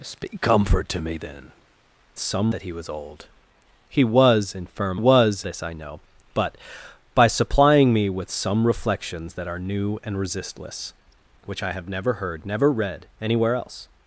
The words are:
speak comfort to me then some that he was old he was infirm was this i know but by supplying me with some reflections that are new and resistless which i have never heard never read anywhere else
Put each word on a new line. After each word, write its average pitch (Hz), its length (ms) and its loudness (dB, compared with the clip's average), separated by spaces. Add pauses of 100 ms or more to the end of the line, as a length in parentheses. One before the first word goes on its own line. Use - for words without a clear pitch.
speak - 380 -12
comfort 104 480 4
to 92 100 -4
me 80 180 -6
then 71 340 -14 (680)
some 110 360 -2
that 92 100 -6
he 98 80 -8
was 82 180 -10
old 76 380 -12 (600)
he 139 160 2
was 113 500 4
infirm 95 460 -6
was 110 500 4
this 90 220 -10
i 85 120 -8
know 78 260 -12 (320)
but 92 240 -2 (580)
by 120 120 8
supplying 139 680 6
me 104 160 2
with 92 220 -6
some 110 360 0
reflections 90 680 -4
that 87 120 -8
are 87 120 -6
new 101 440 -2
and 101 160 -6
resistless - 760 -8 (500)
which 98 180 -8
i 92 100 -4
have 90 160 -8
never 95 260 -2
heard 85 320 -8
never 117 260 0
read 101 340 -4 (140)
anywhere 113 340 0
else - 340 -10 (180)